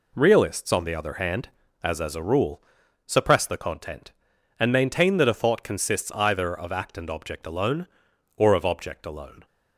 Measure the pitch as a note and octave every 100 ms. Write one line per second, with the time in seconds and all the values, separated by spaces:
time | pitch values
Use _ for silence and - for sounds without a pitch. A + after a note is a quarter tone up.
0 | _ B2 D#3 G#3 E2+ - - G2 E2+ D#2+
1 | D#2 - F2+ F#2+ - _ _ _ F2 D#2+
2 | D#2 D#2+ E2+ C#3 E2 D2 _ _ _ _
3 | - - - C#3 - F2 - D#2+ - D2+
4 | - _ _ _ _ _ A#2 B2+ C3 -
5 | F#3 G3 B2+ G#2 - A2+ - G2+ - G2+
6 | - A2 G#2 F#2+ F2 E2+ F2+ F#2 F#2 -
7 | E2 D#2+ - D#2+ - E2+ G#2 D#3 F3+ _
8 | _ _ _ - G#2+ F#2 F2+ E2+ - -
9 | E2+ D2+ C#2 - _ _ _